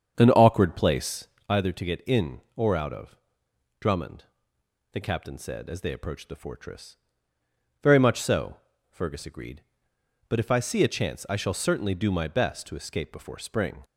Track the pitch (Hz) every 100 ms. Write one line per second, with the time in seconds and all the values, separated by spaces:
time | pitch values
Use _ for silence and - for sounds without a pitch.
0 | _ - 120 - 113 - 90 - 92 65
1 | - - - _ - 104 92 87 87 85
2 | - 127 78 62 _ - 113 85 73 53
3 | - _ _ _ _ _ _ _ 110 92
4 | 62 - _ _ _ _ _ _ _ 104
5 | 101 87 - 69 - 58 60 87 - 69
6 | - 71 - 76 71 60 - - - _
7 | _ _ _ _ _ _ _ _ 147 143
8 | 127 - - 90 53 - _ _ _ _
9 | 85 71 71 69 58 73 _ _ _ _
10 | _ _ _ 117 - 123 - 226 143 -
11 | 87 60 - 101 104 92 - 175 101 92
12 | 104 90 78 127 98 - - 73 - -
13 | 76 - - 64 - 113 92 - -